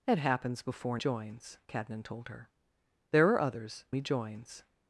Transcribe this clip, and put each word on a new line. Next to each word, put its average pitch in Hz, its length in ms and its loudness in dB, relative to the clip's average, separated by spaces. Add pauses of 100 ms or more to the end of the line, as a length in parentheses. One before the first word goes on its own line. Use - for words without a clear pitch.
"It 240 100 6
happens 127 440 0
before 123 360 -4
joins," 113 640 -4 (120)
Cadnan 110 360 -6
told 117 240 -10
her. 120 220 -14 (640)
"There 156 180 8
are 233 100 4
others, 113 540 -4
he 135 80 0
joins." 117 640 -4 (260)